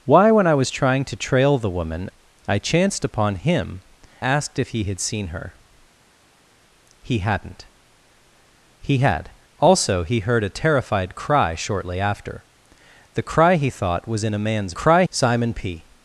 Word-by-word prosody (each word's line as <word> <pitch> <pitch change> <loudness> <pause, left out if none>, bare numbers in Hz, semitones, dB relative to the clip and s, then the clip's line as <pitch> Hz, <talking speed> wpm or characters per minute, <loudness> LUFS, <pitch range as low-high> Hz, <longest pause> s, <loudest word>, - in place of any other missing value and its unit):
Why, 215 +5 +8
when 210 -5 +5
I 160 - +5
was 130 -3 +1
trying 135 0 +1
to - - -9
trail 140 +2 +2
the 115 -5 -4
woman, 85 0 -6 0.4
I 100 - +1
chanced 170 - +1
upon 105 -6 -2
him 105 - -2 0.4
asked 135 +4 -1
if 130 - -2
he 110 -2 -4
had 100 -2 -6
seen 105 -4 -3
her. - - -12 1.5
He - - -3
hadn't." - - -5 1.1
"He 140 -2 0
had. 140 +1 0 0.3
Also 180 - +5
he 120 +7 -1
heard 115 0 0
a 100 - -2
terrified 110 - -1
cry 135 - +1
shortly 90 +3 -5
after. 100 0 -5 0.7
The - - -2
cry, 170 +4 +4
he 140 -7 0
thought, 90 0 -4
was 110 -1 -3
in 110 -2 -2
a 105 +1 -4
man's 105 -5 -3
cry. 165 - +4
Simon 120 -4 +1
P. 85 -7 -10
115 Hz, 155 wpm, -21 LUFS, 100-140 Hz, 1.5 s, Why